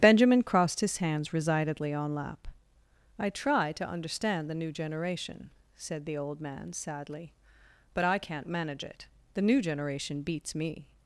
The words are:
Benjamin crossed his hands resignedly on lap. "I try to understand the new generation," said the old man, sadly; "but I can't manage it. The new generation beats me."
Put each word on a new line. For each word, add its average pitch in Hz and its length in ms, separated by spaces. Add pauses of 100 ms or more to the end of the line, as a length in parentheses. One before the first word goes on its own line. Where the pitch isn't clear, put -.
Benjamin 247 400
crossed 180 380
his - 180
hands 151 340
resignedly 156 600
on 147 220
lap. 135 320 (720)
"I 208 100
try 196 440
to - 140
understand 170 640
the 160 60
new 160 160
generation," 160 800 (260)
said 151 280
the 151 120
old 147 240
man, 151 320
sadly; 151 600 (600)
"but 180 120
I 180 140
can't 160 300
manage 165 380
it. - 240 (260)
The 190 80
new 226 200
generation 143 600
beats 151 340
me." 156 320 (180)